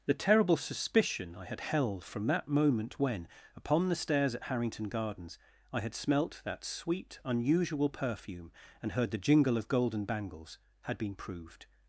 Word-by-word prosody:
The 140 - +5
terrible 205 -3 +6
suspicion 95 - 0
I 90 0 -11
had 90 - -8
held 115 - -1
from 105 +2 -5
that - - +1
moment 140 -5 +2
when, 110 -11 0 0.3
upon 170 +5 +1
the 175 - +2
stairs 140 -6 +1
at - - -8
Harrington 115 -4 -3
Gardens, 105 -6 -5 0.3
I - - -1
had 115 +1 -6
smelt 145 +3 0
that - - -7
sweet, 170 +3 -4
unusual 145 +4 +2
perfume 100 -11 -6 0.3
and - - -3
heard 125 -2 0
the 110 - -2
jingle 135 +3 +5
of 110 -1 -4
golden 120 -5 +1
bangles, 100 -8 -7 0.2
had - - -5
been 105 -3 -5
proved. 85 -4 -12
120 Hz, 165 wpm, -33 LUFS, 105-145 Hz, 0.3 s, terrible